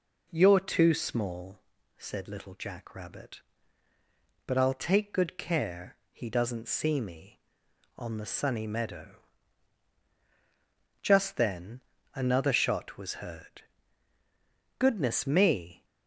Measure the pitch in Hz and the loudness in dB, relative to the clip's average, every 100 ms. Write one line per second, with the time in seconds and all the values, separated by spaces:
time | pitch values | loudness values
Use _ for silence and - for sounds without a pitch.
0 | _ _ _ 160 185 190 190 - 165 156 | _ _ _ 6 8 8 4 4 4 4
1 | - 123 98 87 92 98 _ _ _ _ | 0 -2 -2 -4 -10 -16 _ _ _ _
2 | - 101 95 101 - 98 101 87 - 98 | -8 -8 -6 -10 -10 -10 -10 -10 -12 -12
3 | 87 101 - - _ _ _ _ _ _ | -12 -14 -16 -18 _ _ _ _ _ _
4 | _ _ _ _ - 127 131 135 - 196 | _ _ _ _ -2 2 2 0 2 2
5 | 202 - 175 - - 165 101 87 92 - | 2 -2 -2 -4 -2 -2 -2 -6 -12 -16
6 | _ - 117 120 120 120 117 - 156 147 | _ -10 -2 0 0 -4 -6 -2 0 0
7 | 104 82 92 _ _ _ _ _ _ - | -2 -8 -18 _ _ _ _ _ _ -10
8 | 120 110 107 - 139 117 107 110 113 80 | -6 -6 -6 -2 -2 -2 -2 -2 -4 -6
9 | 80 - _ _ _ _ _ _ _ _ | -14 -20 _ _ _ _ _ _ _ _
10 | _ _ _ _ _ _ _ _ _ _ | _ _ _ _ _ _ _ _ _ _
11 | - 196 - - 110 90 90 123 _ _ | 4 4 4 0 0 0 -10 -14 _ _
12 | _ 139 127 127 135 123 - 95 - - | _ -2 2 2 2 0 0 -2 -4 -12
13 | 98 - 92 82 - - _ _ _ _ | -10 -8 -10 -10 -16 -20 _ _ _ _
14 | _ _ _ _ _ _ _ _ 262 220 | _ _ _ _ _ _ _ _ 2 4
15 | 131 - 135 160 196 107 85 - _ _ | 0 0 2 4 4 2 -4 -18 _ _